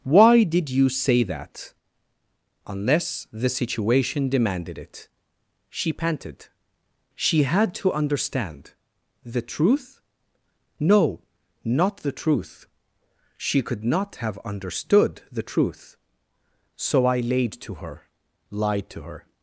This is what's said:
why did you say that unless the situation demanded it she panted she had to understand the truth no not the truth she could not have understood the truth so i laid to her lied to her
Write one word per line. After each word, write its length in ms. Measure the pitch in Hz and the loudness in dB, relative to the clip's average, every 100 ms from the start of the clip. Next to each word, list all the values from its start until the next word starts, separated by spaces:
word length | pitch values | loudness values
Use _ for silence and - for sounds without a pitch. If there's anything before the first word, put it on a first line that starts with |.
why 400 | 131 165 226 240 | 4 8 8 8
did 260 | 190 170 147 | 4 0 0
you 200 | 127 135 | 2 2
say 340 | - - 123 | 2 2 2
that 500 | 98 76 - - - _ _ _ _ _ _ _ _ _ | 2 -4 -10 -16 -20 _ _ _ _ _ _ _ _ _
unless 640 | - 98 104 160 - - - | -8 -4 0 0 0 -10 -10
the 180 | 110 123 | -4 -2
situation 800 | - 117 - 104 131 127 147 135 | -2 -4 -2 2 2 0 -2 0
demanded 480 | 127 110 92 87 80 | 2 2 0 -6 -12
it 320 | - - - _ _ _ _ _ _ | -14 -18 -20 _ _ _ _ _ _
she 240 | - 165 | -6 -4
panted 540 | - 165 156 - 71 - _ _ _ _ _ _ | -2 -4 -4 -8 -16 -20 _ _ _ _ _ _
she 280 | - - 160 | -6 0 2
had 320 | 135 175 220 | 2 2 0
to 160 | - 190 | 0 -2
understand 840 | 151 147 143 - 131 92 71 - _ _ _ _ _ | 0 -2 -2 -2 -4 -6 -10 -20 _ _ _ _ _
the 180 | 120 120 | -6 -6
truth 580 | 117 - 170 - - _ _ _ _ _ _ _ _ _ | -6 0 2 2 -2 _ _ _ _ _ _ _ _ _
no 420 | 156 208 143 85 _ _ _ _ | 2 4 2 -2 _ _ _ _
not 340 | 113 131 190 196 | -2 0 0 -2
the 140 | 147 | -6
truth 540 | - 160 135 90 - - _ _ _ _ _ _ _ | -2 0 0 -2 -16 -20 _ _ _ _ _ _ _
she 240 | - 139 | -2 -2
could 220 | 123 110 | -2 -4
not 340 | 110 170 202 | -2 -2 -4
have 240 | - 113 101 | -6 -6 -6
understood 760 | 107 101 92 - - 208 123 - _ | -8 -6 -6 -8 2 4 4 -2 _
the 100 | 113 | -8
truth 540 | - - 107 - - _ _ _ _ _ _ _ _ - | -4 0 0 -2 -20 _ _ _ _ _ _ _ _ -10
so 300 | - 139 127 | 0 2 2
i 120 | 127 | 0
laid 340 | 120 127 123 - | 0 0 -2 -4
to 120 | - | -12
her 300 | 87 85 73 _ _ _ _ _ | -10 -10 -12 _ _ _ _ _
lied 380 | 101 107 104 - | -4 -2 -2 -6
to 120 | - | -12
her 260 | 80 78 _ _ | -12 -14 _ _